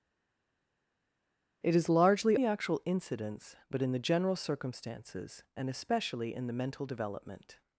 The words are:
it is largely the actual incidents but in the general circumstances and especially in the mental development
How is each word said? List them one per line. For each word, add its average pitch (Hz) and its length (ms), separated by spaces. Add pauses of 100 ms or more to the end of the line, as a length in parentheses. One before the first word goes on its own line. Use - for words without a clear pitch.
(1600)
it 170 140
is 165 120
largely 196 480
the 269 80
actual 208 400
incidents 110 720 (140)
but 131 100
in 131 120
the 127 60
general 175 380
circumstances - 1040 (140)
and 131 140
especially 131 640
in 123 120
the 120 60
mental 131 320
development 104 760 (200)